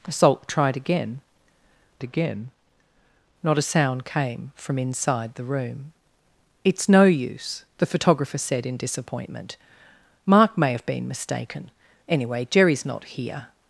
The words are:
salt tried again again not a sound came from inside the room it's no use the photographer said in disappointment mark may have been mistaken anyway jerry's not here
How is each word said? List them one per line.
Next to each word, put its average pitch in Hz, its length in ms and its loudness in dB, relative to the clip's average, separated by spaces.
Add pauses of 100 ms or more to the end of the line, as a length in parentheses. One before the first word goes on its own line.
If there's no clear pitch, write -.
salt 147 380 4
tried 139 280 0
again 131 460 -4 (800)
again 127 500 -6 (920)
not 151 140 2
a 151 40 0
sound 131 440 0
came 131 500 -4
from 135 220 -4
inside 123 560 -2
the 123 100 -12
room 135 480 -6 (720)
it's - 240 0
no 196 160 10
use - 640 0 (100)
the 170 100 0
photographer 147 520 2
said 123 280 -2
in 127 120 -6
disappointment 120 800 -8 (680)
mark 202 320 6
may 143 160 2
have 120 140 -6
been 123 200 -4
mistaken 127 680 -8 (360)
anyway 123 380 -2
jerry's 175 400 4
not 117 180 -8
here 120 460 -10 (200)